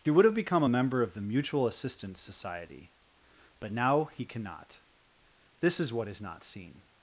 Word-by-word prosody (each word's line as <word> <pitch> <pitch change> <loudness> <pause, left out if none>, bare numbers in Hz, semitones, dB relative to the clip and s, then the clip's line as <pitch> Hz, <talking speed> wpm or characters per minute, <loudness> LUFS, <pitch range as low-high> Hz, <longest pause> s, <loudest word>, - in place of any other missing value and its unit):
He - - +2
would 180 +7 +9
have 225 - +7
become 185 -7 +2
a 140 - +5
member 125 0 +3
of - - -3
the 105 - -10
Mutual 130 +5 +1
Assistance 105 -6 -6
Society, 85 -1 -9 0.7
but 105 -1 -9
now 135 +6 +3
he 125 - -7
cannot; 110 -6 -11 0.8
this 175 +1 +3
is 165 -7 -1
what 115 -2 -3
is 105 0 -10
not 105 - -11
seen. 95 -4 -12
125 Hz, 180 wpm, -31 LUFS, 105-150 Hz, 0.8 s, would